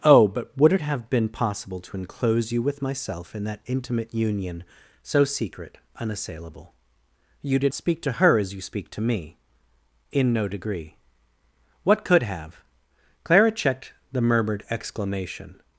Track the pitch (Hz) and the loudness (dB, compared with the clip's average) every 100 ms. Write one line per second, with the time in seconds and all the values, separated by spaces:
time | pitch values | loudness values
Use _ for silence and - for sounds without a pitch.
0 | 156 135 104 101 113 131 151 185 151 135 | 10 8 8 0 -10 4 4 4 -2 -6
1 | 110 123 110 - 113 101 - 92 - 95 | -2 0 0 0 -2 -2 -8 -10 -8 -10
2 | 92 - 117 117 113 117 127 139 135 123 | -10 -2 0 0 0 -2 -2 -4 -6 -6
3 | - 87 87 107 104 104 - 131 127 117 | -8 -10 -8 -6 -6 -8 -6 -6 -2 -4
4 | 113 113 110 104 92 85 90 - _ _ | -2 -2 -2 -2 -4 -8 -14 -20 _ _
5 | - 147 139 - 104 - 82 - _ - | -2 2 2 0 -6 -8 -16 -16 _ -8
6 | 110 107 - - 82 80 82 _ _ _ | -6 -6 -8 -10 -12 -16 -20 _ _ _
7 | _ _ _ _ 143 135 139 - - 160 | _ _ _ _ -2 0 0 -2 -4 -2
8 | 139 113 180 113 95 95 - 107 90 - | -4 2 4 4 0 -6 -8 -10 -8 -4
9 | 113 107 76 _ _ _ _ _ _ _ | -2 -2 -6 _ _ _ _ _ _ _
10 | _ 143 127 117 101 98 110 92 78 _ | _ 0 0 0 -2 -4 -6 -6 -8 _
11 | _ _ _ _ _ _ _ _ 175 208 | _ _ _ _ _ _ _ _ 2 2
12 | - 175 107 87 78 - _ _ _ _ | 4 4 4 -6 -10 -18 _ _ _ _
13 | _ _ - 175 220 220 139 127 - _ | _ _ 2 4 4 2 -2 -2 -10 _
14 | _ 123 117 117 107 104 - 117 - - | _ 0 2 2 0 -4 -6 -8 -8 -6
15 | 101 98 92 - 85 85 _ | -4 -4 -6 -10 -16 -18 _